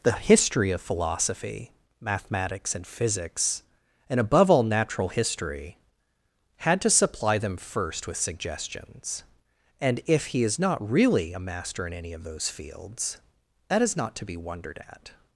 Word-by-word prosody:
The -, -, +4 dB
history 210 Hz, -, +5 dB
of 90 Hz, -1 st, -3 dB
philosophy, -, -, -3 dB, 0.3 s
mathematics, 95 Hz, +1 st, -3 dB
and 90 Hz, -, -11 dB
physics, 100 Hz, -8 st, -1 dB, 0.5 s
and 125 Hz, -, 0 dB
above 155 Hz, -, +6 dB
all 165 Hz, -9 st, +8 dB
natural 110 Hz, -4 st, 0 dB
history, 90 Hz, -10 st, -3 dB, 0.8 s
had 170 Hz, +4 st, +2 dB
to 225 Hz, -, +3 dB
supply 110 Hz, -, +5 dB
them 105 Hz, -4 st, -4 dB
first -, -, -5 dB
with -, -, -7 dB
suggestions; -, -, -5 dB, 0.6 s
and 125 Hz, -3 st, 0 dB
if 160 Hz, -3 st, +3 dB
he 125 Hz, -4 st, 0 dB
is 110 Hz, -2 st, +1 dB
not 185 Hz, 0 st, +1 dB
really 110 Hz, -, +3 dB
a 90 Hz, -, -10 dB
master 90 Hz, 0 st, -7 dB
in 85 Hz, -, -9 dB
any 85 Hz, -1 st, -11 dB
of 80 Hz, 0 st, -13 dB
those 80 Hz, -2 st, -4 dB
fields, -, -, -7 dB, 0.5 s
that 210 Hz, +5 st, +3 dB
is 240 Hz, -3 st, +2 dB
not 110 Hz, 0 st, -4 dB
to -, -, -8 dB
be 90 Hz, -4 st, -10 dB
wondered 85 Hz, 0 st, -11 dB
at. -, -, -19 dB
105 Hz, 150 wpm, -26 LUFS, 90-145 Hz, 0.8 s, all